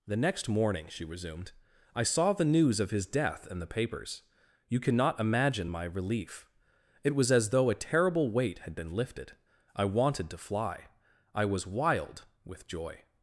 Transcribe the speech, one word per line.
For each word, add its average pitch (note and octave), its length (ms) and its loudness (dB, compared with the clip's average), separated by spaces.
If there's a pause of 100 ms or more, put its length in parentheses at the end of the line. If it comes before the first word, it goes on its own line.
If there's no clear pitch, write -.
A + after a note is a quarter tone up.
"The G#2 100 -2
next D#3 320 -2
morning," G#2 380 2
she - 180 -10
resumed, E2+ 460 -10 (440)
"I A#2+ 80 0
saw E3+ 300 2
the F#3 120 2
news D3 340 6
of G2 120 0
his G#2 140 0
death C3+ 440 -2
in F2+ 100 -6
the E2 80 -6
papers. - 560 -4 (440)
You A#2+ 120 0
cannot B2+ 400 2
imagine A2 520 2
my E2+ 160 -4
relief. F#2+ 640 -4 (540)
It C#3+ 120 0
was C3+ 180 4
as A2 180 4
though C3 200 4
a G#2 40 2
terrible E3 560 2
weight A2 300 -2
had E2 140 -10
been E2 180 -8
lifted. - 400 -4 (420)
I G2+ 100 0
wanted G2+ 460 0
to E2+ 80 -10
fly. G2+ 500 -6 (460)
I G#2+ 100 2
was G2 220 0
wild A2 600 -2 (180)
with - 220 -14
joy. D#2+ 380 -8 (180)